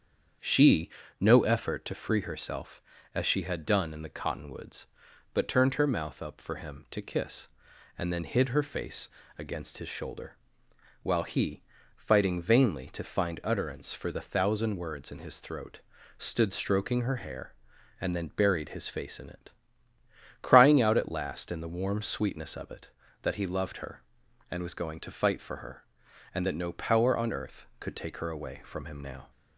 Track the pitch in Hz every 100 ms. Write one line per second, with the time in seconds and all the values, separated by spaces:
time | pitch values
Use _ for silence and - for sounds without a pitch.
0 | _ _ _ _ - - 139 87 80 -
1 | - _ 104 120 95 113 - 76 - -
2 | - 107 - 78 - 69 73 - _ -
3 | _ 92 87 95 87 87 76 101 82 78
4 | 78 - 82 65 76 65 - - - _
5 | - - _ - - 131 131 127 147 101
6 | 76 - 78 - - 71 78 71 - -
7 | - - - - - _ - - - -
8 | 87 87 82 120 135 139 143 - 57 -
9 | - - - - 76 82 76 - 82 -
10 | 69 - - - _ _ _ _ _ _
11 | - 87 87 139 87 76 _ - _ _
12 | - 104 95 87 85 120 131 71 65 -
13 | 87 - 85 82 98 110 78 71 - -
14 | 90 80 - 98 95 107 110 95 82 73
15 | - 85 80 - - 78 69 - _ -
16 | - - - - 107 - - 98 - 123
17 | 120 131 78 64 - - - - - -
18 | 92 87 80 - 101 87 76 87 - -
19 | 71 - 71 - - _ _ _ _ _
20 | _ - - - - 123 135 147 110 110
21 | - 80 71 - - 85 82 87 95 104
22 | 104 - 104 - 80 - 69 58 - _
23 | _ _ - 95 92 92 95 - - -
24 | _ _ _ _ _ 87 87 - 82 80
25 | - - 104 - - - - - _ _
26 | _ - - 95 92 80 87 - - 113
27 | 120 120 117 71 67 - - - - -
28 | 82 - 85 80 69 69 - 78 76 78
29 | 69 65 - _ _